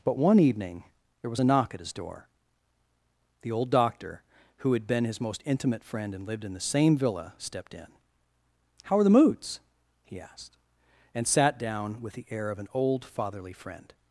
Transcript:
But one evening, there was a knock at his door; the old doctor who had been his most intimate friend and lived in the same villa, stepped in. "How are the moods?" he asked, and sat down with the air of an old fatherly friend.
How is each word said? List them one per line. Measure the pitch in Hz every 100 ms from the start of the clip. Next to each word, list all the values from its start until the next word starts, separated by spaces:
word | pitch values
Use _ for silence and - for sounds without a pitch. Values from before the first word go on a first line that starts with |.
But | - 123
one | 160 214
evening, | 147 110 92 87 - _ _ _
there | 120
was | 117
a |
knock | 131 135 123
at | 87
his | 85
door; | - 85 85 _ _ _ _ _ _ _ _ _ _ _ _
the | 117
old | 113 127
doctor | 131 117 - 90 85 _ _ _ _
who | 135
had | 120 107
been | 120
his | 117 113
most | 117 104
intimate | - 135 135 113
friend | - 110 107
and | 95 98
lived | 110
in | 107
the | 92
same | - 143 156 147
villa, | 131 90 82 -
stepped | - 95 -
in. | 85 85 _ _ _ _ _ _ _ _ _
"How | - 202
are |
the | 202
moods?" | 226 294 - - - _ _ _ _
he | _ 92
asked, | 80 - - _ _ _ _ _ _
and | 120 117
sat | 151 143 127
down | 117 107 104 110
with | 117
the | 123 -
air | 110 107
of | 104
an | 101
old | 131 131 131
fatherly | - - 101 101 92
friend. | 90 - 82 - _ _